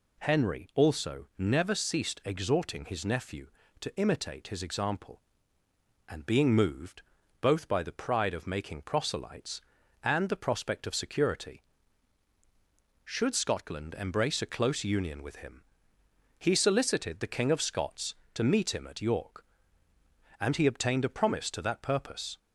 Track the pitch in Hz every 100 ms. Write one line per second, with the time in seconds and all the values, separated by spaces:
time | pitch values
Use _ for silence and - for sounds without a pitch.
0 | _ _ - 151 110 67 - - 156 143
1 | - 69 67 - 95 139 190 208 - 160
2 | - - 101 95 98 156 - 73 - 87
3 | 98 127 - 71 65 _ _ _ - -
4 | 208 165 - 67 - 92 90 - 101 104
5 | - - _ _ _ _ _ _ _ _
6 | - 80 71 117 147 110 95 67 80 -
7 | _ _ _ _ 127 160 - 95 82 -
8 | - 120 101 85 - 98 - 78 - 151
9 | - 78 62 73 - - _ _ _ _
10 | 120 156 190 190 - 120 - 104 - -
11 | - - 139 80 - - _ _ _ _
12 | _ _ _ _ _ _ _ _ _ _
13 | - - 254 - - 104 - 78 78 -
14 | 95 104 120 - - - 120 - 101 101
15 | 87 71 71 - 69 64 _ _ _ _
16 | _ _ _ _ 170 185 208 202 254 165
17 | - 82 - - 123 156 - - 71 -
18 | - - _ - 117 214 - 76 69 -
19 | 107 107 - - _ _ _ _ _ _
20 | _ _ _ - 101 - 139 120 123 131
21 | 127 - 220 - - - 107 117 - 135
22 | - - - - _